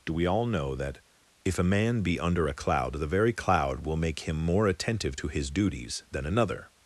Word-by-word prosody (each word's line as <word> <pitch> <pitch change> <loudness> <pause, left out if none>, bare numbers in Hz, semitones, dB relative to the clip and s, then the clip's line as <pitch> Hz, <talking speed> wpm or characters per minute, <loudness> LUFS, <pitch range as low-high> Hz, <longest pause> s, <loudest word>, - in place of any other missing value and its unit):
Do - - -2
we 85 +2 +1
all 110 +6 +2
know 80 - -1
that 70 +1 -6 0.4
if 95 -2 -1
a - - +4
man 105 +5 +3
be 90 -3 0
under 85 -1 +1
a 70 - -2
cloud - - 0
the 80 - -3
very 105 +8 +4
cloud 80 - +1
will 80 +1 -1
make 80 -1 -1
him 85 - -4
more 85 +7 +3
attentive 95 - -1
to - - -5
his 70 -3 -3
duties 70 -9 -1
than - - -5
another? - - 0
85 Hz, 220 wpm, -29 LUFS, 75-100 Hz, 0.4 s, a